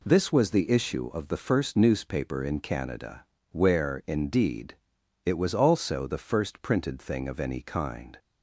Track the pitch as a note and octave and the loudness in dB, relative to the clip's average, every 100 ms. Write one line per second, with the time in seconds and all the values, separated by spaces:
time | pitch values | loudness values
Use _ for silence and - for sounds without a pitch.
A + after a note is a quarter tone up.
0 | - F#3+ - D3 G#2 G2+ E2+ A#2+ - C2 | 6 4 6 2 4 2 4 2 2 -4
1 | B1 E2 D2 E2 - C3 C#3 - A2+ G#2+ | -4 -8 -6 -6 0 0 2 4 6 4
2 | - D#2 C2+ C2+ C2+ D2+ - C#2+ C2 A#1+ | 0 -4 -4 -4 -2 -4 -4 -4 -4 -8
3 | A#1 A#1 _ _ _ D#2 F#2 E2+ C#2+ C2+ | -12 -16 _ _ _ 2 4 4 0 -4
4 | - D2+ D2 B2+ F#2 A1+ A#1 - _ _ | -4 -2 0 2 0 -2 -12 -20 _ _
5 | _ _ - E2+ F2+ G2+ C#3+ E3+ - C#2 | _ _ -4 -2 -2 2 2 2 -2 -6
6 | C2+ D#2 - A2 G#2 - - G#2+ D2+ C2 | -4 -8 -2 -2 -2 -8 -2 0 0 -8
7 | - C2+ C2+ C2 C2+ B1+ - F2+ C#2+ A#1 | -8 -6 -6 -6 -6 -6 -6 -6 -4 -8
8 | B1+ - _ _ | -16 -20 _ _